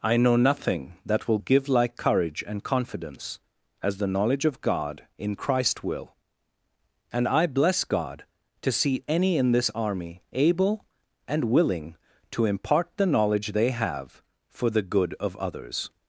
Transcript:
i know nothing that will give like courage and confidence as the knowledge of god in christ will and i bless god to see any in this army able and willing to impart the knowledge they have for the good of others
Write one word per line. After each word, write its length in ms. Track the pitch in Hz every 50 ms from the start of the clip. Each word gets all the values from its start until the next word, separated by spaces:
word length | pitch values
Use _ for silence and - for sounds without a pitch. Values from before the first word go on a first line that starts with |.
| -
i 140 | 113 117
know 180 | 120 123 123 120
nothing 600 | 120 120 135 143 - - 123 95 78 65 76 87 - _
that 220 | 101 107 110 -
will 100 | - 113
give 320 | 107 - - 135 135 135
like 300 | 143 131 120 120 120 _
courage 440 | - - 143 113 95 87 82 73 - -
and 160 | - 107 104 -
confidence 760 | - 135 127 120 - - 87 82 76 67 - - - - - _ _ _ _ _ _ _ _
as 160 | - 101 101
the 100 | 95 101
knowledge 380 | 95 95 98 101 117 135 139 151
of 160 | 156 127 -
god 440 | - 117 90 80 76 73 76 71 - _ _
in 180 | - 104 104 101
christ 480 | - - - 131 131 127 - - - -
will 320 | 92 80 69 69 - _ _ _ _ _ _ _ _ _ _ _ _ _ _ _ _ _ _ _ _
and 160 | - 123 120
i 180 | 120 127 147 175
bless 380 | 160 123 131 147 175 185 - -
god 400 | _ 107 87 80 67 71 71 - _ _ _ _ _ _ _
to 100 | - 135
see 320 | 123 - - 143 131 - _ -
any 260 | 156 170 185 190 180
in 160 | 147 127 123
this 180 | 120 120 117 -
army 500 | - 113 110 107 98 92 85 82 85 90 _ _
able 540 | - 127 143 165 175 165 190 196 214 208 _ _ _ _ _ _ _ _ _
and 180 | - 139 160 135
willing 520 | 110 117 156 175 127 92 82 76 80 87 _ _ _ _ _ _ _
to 140 | - - 113
impart 460 | 104 98 - - - 147 165 175 _ _
the 100 | - 196
knowledge 460 | 185 147 113 107 104 104 104 104 -
they 200 | 98 107 113 127
have 500 | 123 117 117 90 73 69 69 65 - - _ _ _ _ _
for 220 | _ _ - 123 117
the 120 | 107 110
good 340 | 98 90 104 98 92 85 - -
of 160 | 104 98 90
others 540 | - 92 90 78 71 62 60 60 - - - _ _ _